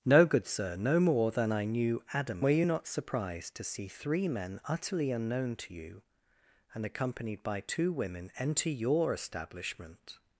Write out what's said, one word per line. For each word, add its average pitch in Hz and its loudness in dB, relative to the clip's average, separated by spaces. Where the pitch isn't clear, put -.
"No, 147 10
good 139 2
sir, 92 -4
no 123 2
more 131 4
than 110 0
I 107 0
knew 117 0
Adam 131 -2
were 139 6
you 160 4
not 170 0
surprised 95 -6
to - -10
see - -8
three 175 -4
men 98 -4
utterly 156 -2
unknown 120 -2
to - -14
you, 85 -12
and 110 -6
accompanied 113 -6
by 101 -4
two 175 -2
women, 92 -4
enter 151 -2
your 143 0
establishment?" - -10